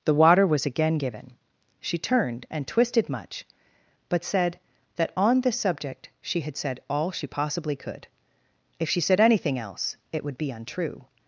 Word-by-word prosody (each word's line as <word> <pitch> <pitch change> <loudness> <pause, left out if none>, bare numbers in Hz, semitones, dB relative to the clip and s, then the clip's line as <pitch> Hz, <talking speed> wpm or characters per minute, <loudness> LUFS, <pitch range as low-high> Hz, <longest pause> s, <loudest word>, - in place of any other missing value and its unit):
"The 155 - +5
water 170 +5 +8
was 150 -5 +1
again 155 +4 +1
given; 130 -3 -5 0.5
she 170 - -2
turned 170 - 0
and 150 -3 -4
twisted 235 - +2
much, 125 -5 -7 0.6
but 175 -1 0
said 175 -2 0 0.4
that 165 -1 0
on 235 +7 +5
this 250 -3 +1
subject 150 -8 -3
she 175 - -2
had 150 -2 -7
said 130 -4 -3
all 150 +6 0
she 150 - -5
possibly 150 +2 -2
could; - - -11 0.7
if 165 -2 -1
she 175 - +2
said 185 +4 +4
anything 210 - +5
else, 100 -6 -5 0.2
it - - -3
would 145 -3 -6
be 145 -1 -3
untrue." 125 +5 -6
155 Hz, 170 wpm, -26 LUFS, 135-185 Hz, 0.7 s, water